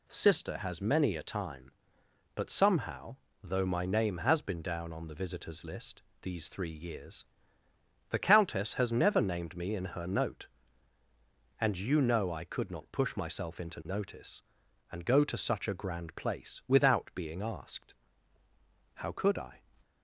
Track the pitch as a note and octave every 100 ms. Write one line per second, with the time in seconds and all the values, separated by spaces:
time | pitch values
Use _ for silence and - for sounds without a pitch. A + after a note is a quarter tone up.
0 | _ - G#3 F3+ - D2+ F#2 F2 G2+ D3+
1 | C3 D#2+ - G#2 F2+ C2+ C2 _ _ _
2 | _ _ _ - G2+ - G3+ F3 G2 C2
3 | D2 C3 _ _ - F#2+ F#2+ F2+ F#2 G#2+
4 | A2+ F2 G#2 D#3 - E2+ E2+ E2+ E2 E2
5 | E2 D2+ F#2 F2 - D#2 D#2+ F#2+ - -
6 | _ _ F#2+ F2 - - E2+ D#2 E2+ D2
7 | D2 - - _ _ _ _ _ _ _
8 | _ A2 - G#3+ G3+ F#2+ G#2 - A#2+ A#2
9 | F3 G3+ G2+ F2 E2+ F2+ F2+ G#2 F2+ F#2
10 | F2 G#2 A#2+ - - _ _ _ _ _
11 | _ _ _ _ _ _ A2 F2+ G#2+ D3+
12 | B2 A#2 F#2 D#2+ F2 - G2 E2+ - -
13 | B2+ - E2+ - E2+ - E2+ E2+ D#2+ G2
14 | G2 - - - _ _ _ _ _ F2
15 | E2+ C3+ D3 A2 - A2 - F#2+ F#2+ F2
16 | E2+ - A#2+ E2 - - - C3 C3+ A2+
17 | - - D#2+ E2+ A2 F2+ - - - -
18 | _ _ _ _ _ _ _ _ _ -
19 | F2 - G3 F3+ B1+ - _ _ _ _